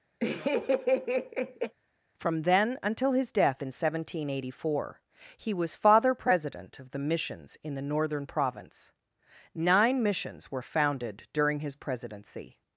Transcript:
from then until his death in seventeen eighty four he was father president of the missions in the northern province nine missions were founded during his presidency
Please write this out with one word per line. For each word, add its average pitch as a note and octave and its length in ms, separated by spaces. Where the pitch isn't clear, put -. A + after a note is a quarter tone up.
from E3 260
then G3+ 400
until B3 300
his B3+ 180
death D3+ 360
in C3 100
seventeen D#3+ 560
eighty C3+ 440
four C3+ 280
he G#3+ 180
was E3+ 220
father A3 380
president D3+ 640
of C3 120
the C#3+ 80
missions C#3 640
in D3 120
the C3+ 80
northern D3 440
province B2+ 680
nine G#3 480
missions A#2 480
were B2+ 120
founded C3 680
during D3 280
his D3 160
presidency G#2 840